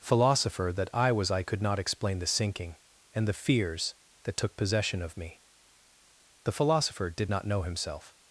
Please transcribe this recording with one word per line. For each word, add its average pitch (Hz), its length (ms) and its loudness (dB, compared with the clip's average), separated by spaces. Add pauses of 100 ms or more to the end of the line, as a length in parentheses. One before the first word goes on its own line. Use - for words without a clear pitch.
Philosopher 117 720 4
that 95 180 -2
I 123 180 4
was 101 200 2
I 95 120 0
could 98 180 -2
not 101 180 2
explain 95 400 -2
the 90 80 -4
sinking 92 480 -2 (380)
and 110 140 0
the 104 60 0
fears 95 640 0 (280)
that - 140 -4
took - 180 -2
possession 101 460 0
of 82 140 -8
me. 82 260 -12 (1040)
The 110 60 2
philosopher 147 580 0
did 101 220 -2
not 98 160 0
know 101 180 0
himself. 82 520 -8 (160)